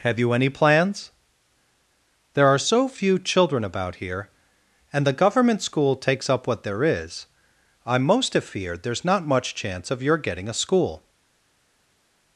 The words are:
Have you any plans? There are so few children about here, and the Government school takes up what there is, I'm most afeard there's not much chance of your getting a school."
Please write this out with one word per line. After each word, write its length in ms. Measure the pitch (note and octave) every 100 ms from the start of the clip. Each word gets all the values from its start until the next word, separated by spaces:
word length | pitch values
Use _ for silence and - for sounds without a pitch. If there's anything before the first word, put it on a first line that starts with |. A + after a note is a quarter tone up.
Have 160 | A#2+ A2+
you 160 | A#2+
any 160 | A#2+ C3+
plans? 640 | C#3 D3+ D3+ F#3 G3+ - _ _ _ _ _ _ _ _ _ _ _ _
There 140 | - C#3
are 100 | C#3
so 300 | - A#3 C4
few 320 | - G3 F#3
children 440 | F#3 F#3 E3+ C3+
about 340 | G#2 G2 F#2 -
here, 340 | F#2 F#2 G2+ _ _ _ _ _ _
and 140 | C#3+ C#3
the 60 |
Government 500 | C3 F#3+ B3+ A#3+ G#3+
school 320 | - - C#3
takes 340 | C3 - C3+ -
up 180 | B2+ -
what 160 | A2+
there 200 | A2 G2+
is, 420 | D#3 G2+ D#2+ - - _ _ _ _ _ A#2+
I'm 160 | B2+
most 320 | C#3 A#3 B3
afeard 480 | E3 - G#2 F2+ F2
there's 200 | A#2+ A#2
not 220 | F3 G3
much 300 | D3+ C3 -
chance 340 | - G#2 F2+ -
of 140 | B2+
your 160 | C3+ D#3+
getting 300 | A2 F2 G#2
a 40 |
school." 540 | A#2 - F#3+ A#2 D#2+ _ _ _ _ _ _ _ _ _ _ _ _ _